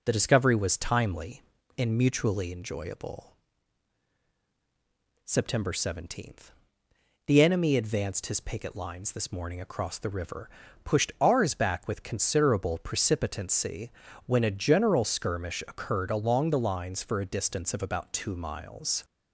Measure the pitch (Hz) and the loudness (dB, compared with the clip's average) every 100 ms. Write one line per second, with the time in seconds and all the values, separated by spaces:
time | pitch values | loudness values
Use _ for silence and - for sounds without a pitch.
0 | - 107 - 135 127 113 95 - - 120 | 0 0 6 6 8 4 2 0 2 2
1 | 110 85 82 123 _ _ _ - 120 113 | 2 -2 -8 -12 _ _ _ -2 0 4
2 | 127 - 117 95 87 90 - - 80 - | 4 2 0 0 -4 -8 -8 -8 -6 -8
3 | - - - _ _ _ _ _ _ _ | -10 -10 -16 _ _ _ _ _ _ _
4 | _ _ _ _ _ _ _ _ _ _ | _ _ _ _ _ _ _ _ _ _
5 | _ _ - - - 117 95 - 95 85 | _ _ -2 -2 0 -4 -2 -4 -4 -6
6 | 85 - - - - _ _ _ _ _ | -10 -12 -12 -18 -20 _ _ _ _ _
7 | _ _ - 143 160 185 165 131 110 107 | _ _ 4 8 8 6 2 2 2 -2
8 | 101 - - 110 - 117 90 - 90 87 | -2 -4 -6 -6 -6 -6 -8 -8 -8 -8
9 | 101 98 - 90 87 87 92 - 87 - | -10 -8 -8 -6 -6 -8 -8 -6 -6 -4
10 | 107 95 85 - - - - - - 147 | -6 -6 -6 -10 -12 -18 -20 -18 0 0
11 | - - 151 254 175 - 101 87 - 101 | 0 2 4 4 2 0 0 0 -4 -8
12 | - 107 - 151 147 104 90 82 - - | -6 -4 0 4 4 4 0 -4 -4 -2
13 | - 151 113 - 92 - - 87 117 - | 0 2 0 -4 -4 -2 -2 -6 -12 -14
14 | - - - 123 110 98 - 165 226 156 | -20 -18 0 2 2 0 4 6 6 2
15 | 107 - 98 87 87 - - - - 101 | 2 -2 -2 -4 -4 -8 -10 -12 -2 -2
16 | 92 107 110 123 160 147 110 92 90 92 | 0 -2 2 2 2 2 0 -2 -4 -8
17 | - 104 95 101 - 95 85 107 95 87 | -4 -2 -2 -4 -4 -4 -4 -4 -2 -4
18 | - - 110 87 80 78 - - - - | -4 -6 -4 -4 -6 -8 -12 -10 -6 -6
19 | - _ _ | -8 _ _